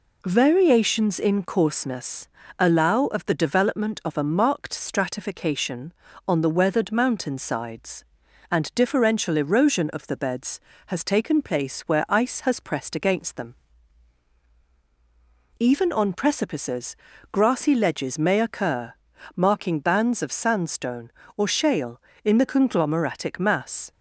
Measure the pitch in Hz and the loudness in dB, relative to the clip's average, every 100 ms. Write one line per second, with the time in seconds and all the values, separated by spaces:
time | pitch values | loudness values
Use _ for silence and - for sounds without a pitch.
0 | _ _ 185 196 277 349 359 233 214 - | _ _ 0 4 6 6 6 4 2 0
1 | 214 - 202 202 180 202 156 - 135 127 | 0 0 0 0 0 2 2 0 -8 -8
2 | - - - _ - - 180 165 160 220 | -10 -14 -18 _ -20 0 2 4 4 2
3 | 285 - - 160 151 190 202 - 214 208 | 0 -2 -2 0 2 2 0 0 -6 -4
4 | 160 151 147 170 240 277 - - - - | -6 -2 -2 2 0 0 -8 -12 -4 -2
5 | 185 - 202 180 165 143 - 123 151 _ | -2 -4 -8 -4 -4 -2 -4 -8 -10 _
6 | - - - 165 160 160 190 226 202 220 | -20 -10 0 2 2 2 2 0 -2 0
7 | 254 214 151 135 - 120 117 113 - - | 0 0 -4 -8 -6 -6 -6 -12 -16 -20
8 | _ _ _ _ _ 170 151 - 247 269 | _ _ _ _ _ -2 -2 0 2 4
9 | 220 220 - 151 143 214 294 - 156 151 | 2 2 0 0 2 4 4 2 -4 -6
10 | - 143 135 127 - - _ - - 175 | -8 -4 -4 -4 -10 -16 _ -20 -8 -8
11 | - 202 - 311 - 151 139 - - 151 | 0 -2 2 0 0 -4 -4 -8 0 0
12 | - 208 247 - - 247 - 143 - - | 2 0 0 -4 -2 -4 -4 -6 -4 -2
13 | 196 185 - - 117 - _ _ _ _ | -2 -2 -4 -10 -12 -16 _ _ _ _
14 | _ _ _ _ _ _ _ _ _ _ | _ _ _ _ _ _ _ _ _ _
15 | _ _ _ _ _ _ 233 277 359 - | _ _ _ _ _ _ 2 4 2 2
16 | 208 180 - - 196 151 - 123 - - | 0 0 -2 0 -6 -6 -6 -6 -8 -16
17 | - - - 196 220 254 - 262 196 - | -20 -20 -6 2 2 2 2 2 2 0
18 | 131 156 160 202 226 - 190 123 117 - | -6 0 2 2 0 -2 -2 -2 -6 -16
19 | _ _ - - 185 208 - 160 170 190 | _ _ -14 2 2 2 -2 0 2 2
20 | 233 233 139 - 226 214 165 - 135 120 | 2 0 -4 -2 -2 0 -2 -4 -6 -6
21 | 117 _ - - 208 - 311 208 120 117 | -12 _ -16 -4 -2 0 0 0 -4 -10
22 | _ _ 214 220 262 269 262 180 151 160 | _ _ 2 2 4 2 2 2 0 0
23 | 147 - - - 196 160 - - - _ | -2 -4 -8 -2 -2 -2 -4 -14 -14 _